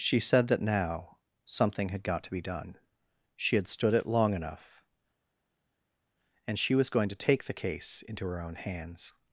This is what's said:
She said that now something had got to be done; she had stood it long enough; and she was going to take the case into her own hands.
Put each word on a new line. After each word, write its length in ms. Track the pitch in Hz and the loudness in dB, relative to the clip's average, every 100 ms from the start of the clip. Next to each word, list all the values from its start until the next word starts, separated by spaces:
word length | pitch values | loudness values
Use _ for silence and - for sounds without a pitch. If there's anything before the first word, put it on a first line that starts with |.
She 160 | - 120 | 2 2
said 280 | - 127 120 | 6 4 6
that 160 | 131 | 2
now 560 | 107 104 85 82 87 - _ _ | 2 0 0 -4 -8 -20 _ _
something 440 | - - 110 - 98 | -8 0 0 0 -4
had 120 | 98 | -4
got 240 | 95 85 | -4 -4
to 60 | - | -4
be 100 | 92 | -6
done; 380 | 90 87 - - _ _ _ _ _ - | -6 -8 -10 -18 _ _ _ _ _ -6
she 200 | - 107 | 0 0
had 120 | 87 | 0
stood 240 | - 110 | 0 2
it 140 | 113 - | 2 2
long 260 | 113 107 | 4 4
enough; 500 | 98 80 85 - - _ _ _ _ _ _ _ _ _ _ _ _ _ _ _ _ - | 2 -4 -10 -20 -20 _ _ _ _ _ _ _ _ _ _ _ _ _ _ _ _ -6
and 100 | 104 | -4
she 160 | - | 2
was 140 | 131 131 | 2 4
going 220 | 117 104 | 2 0
to 60 | 98 | 0
take 280 | - 139 | 2 2
the 80 | - | 0
case 500 | - 98 78 - - | -6 -4 -4 -6 -8
into 200 | - 98 | -8 -6
her 160 | 95 87 | -4 -4
own 140 | 85 | -6
hands. 580 | 82 101 90 82 85 - _ _ | -8 -8 -8 -10 -10 -12 _ _